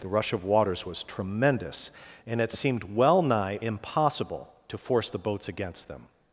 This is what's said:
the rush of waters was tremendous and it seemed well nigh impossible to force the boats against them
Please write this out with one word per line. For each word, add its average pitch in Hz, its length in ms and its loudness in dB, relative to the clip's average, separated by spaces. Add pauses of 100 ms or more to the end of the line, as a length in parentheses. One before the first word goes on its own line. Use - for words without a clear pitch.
the 95 60 -10
rush 104 260 2
of 98 100 -2
waters 101 400 4
was 87 200 -8
tremendous 107 880 -2 (340)
and 117 160 -2
it 113 100 2
seemed 110 440 -2
well 147 260 6
nigh 104 380 2
impossible 110 880 -2 (200)
to 110 80 -8
force 117 320 0
the 101 100 -6
boats 101 300 -4
against 90 400 -8
them 62 180 -14 (260)